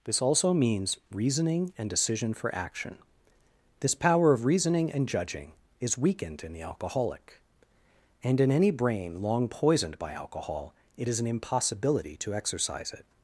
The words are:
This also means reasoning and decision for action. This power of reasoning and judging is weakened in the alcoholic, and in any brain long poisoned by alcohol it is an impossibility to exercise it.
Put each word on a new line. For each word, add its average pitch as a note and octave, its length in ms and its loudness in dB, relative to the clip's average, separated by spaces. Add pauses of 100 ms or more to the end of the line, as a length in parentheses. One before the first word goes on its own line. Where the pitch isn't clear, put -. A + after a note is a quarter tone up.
This - 160 -2
also D#3 320 4
means A2+ 440 2 (140)
reasoning D#3+ 640 0
and G#2+ 120 -4
decision A2 440 0
for - 220 -4
action. - 420 -8 (840)
This - 140 0
power E3+ 380 6
of A#2 120 2
reasoning E3 460 2
and C#3 160 0
judging D#2 460 -4 (260)
is A#2+ 180 -2
weakened B2 460 -2
in D#2+ 100 -10
the D#2+ 80 -12
alcoholic, - 800 -6 (840)
and C3 160 2
in C3+ 120 4
any F3+ 200 4
brain G#2 500 -2
long A2+ 260 0
poisoned C#3+ 520 0
by D#2 140 -6
alcohol D2 600 -8 (240)
it A#2+ 120 -4
is A#2 120 0
an A#2 80 -2
impossibility A#2 920 -2
to G#2 160 -6
exercise - 580 -4
it. - 140 -18 (180)